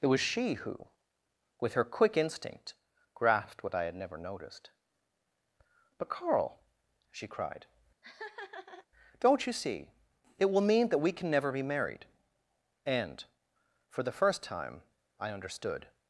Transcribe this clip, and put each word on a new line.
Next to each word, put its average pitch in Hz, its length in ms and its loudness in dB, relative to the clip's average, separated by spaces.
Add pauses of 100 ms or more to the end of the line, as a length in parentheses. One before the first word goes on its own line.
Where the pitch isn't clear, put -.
It 143 60 2
was 131 120 6
she 226 360 0
who, - 320 -10 (720)
with 120 160 -2
her 120 80 6
quick 214 340 4
instinct, - 560 -2 (400)
grasped 110 500 2
what 98 120 -4
I 87 80 2
had 85 100 -2
never 87 240 -8
noticed. 87 540 -12 (1300)
"But - 100 -4
Carl!" 165 540 0 (480)
she - 160 -10
cried, - 400 -8 (1500)
"Don't 262 280 4
you 247 60 -4
see? 87 360 -6 (480)
It 196 140 2
will 196 100 4
mean 226 280 4
that 170 100 2
we 160 120 2
can 175 200 -4
never 143 200 2
be 135 120 -4
married!" 135 420 -4 (800)
And, 117 400 -2 (640)
for - 140 -4
the 123 120 -4
first 190 280 0
time, 80 400 -10 (360)
I 107 120 -6
understood. 95 560 -8 (240)